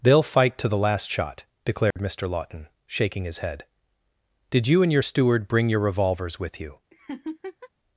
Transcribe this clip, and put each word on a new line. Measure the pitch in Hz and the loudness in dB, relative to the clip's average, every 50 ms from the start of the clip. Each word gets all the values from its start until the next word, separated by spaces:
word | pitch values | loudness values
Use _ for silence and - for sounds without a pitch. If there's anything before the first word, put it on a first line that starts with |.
| - | 6
"They'll | 123 139 156 147 | 6 6 6 4
fight | - - 143 127 127 - | 4 2 2 2 2 0
to | - - | -2 -2
the | 113 107 101 | -2 0 0
last | 101 104 104 101 - - | 0 0 0 -2 -4 -4
shot," | - - 85 73 - - - _ _ _ _ | -4 -4 -4 -6 -8 -14 -20 _ _ _ _
declared | - 107 - 113 104 - - | -6 -2 0 0 0 0 -2
Mister | 101 98 - - 98 | -4 -6 -4 -4 -4
Lawton, | 90 90 82 71 _ - 82 78 _ _ _ _ | -4 -4 -6 -6 _ -12 -16 -16 _ _ _ _
shaking | _ - - 117 98 - 98 92 | _ -2 -2 -2 -2 -2 -6 -6
his | 87 82 | -6 -6
head. | - - 85 73 - - _ _ _ _ _ _ _ _ _ _ _ _ _ _ _ _ _ | -6 -6 -8 -8 -10 -16 _ _ _ _ _ _ _ _ _ _ _ _ _ _ _ _ _
"Did | - 127 113 | 0 0 2
you | 123 160 185 | 4 4 4
and | 185 170 151 | 4 4 2
your | 143 | 2
steward | 131 - - 160 131 123 120 117 104 | 0 2 0 2 4 4 4 2 0
bring | - 113 113 117 117 | 0 0 2 2 2
your | 110 107 | 2 2
revolvers | 104 104 90 98 98 92 92 87 92 85 - - | 0 0 0 2 0 0 0 -2 -4 -10 -6 -8
with | 92 82 - - | -8 -8 -8 -10
you?" | 82 73 71 _ _ _ - _ _ - 277 269 _ 320 320 _ - 381 - _ 494 508 _ _ _ _ _ | -14 -14 -14 _ _ _ -20 _ _ -14 -14 -12 _ -12 -12 _ -14 -16 -16 _ -20 -20 _ _ _ _ _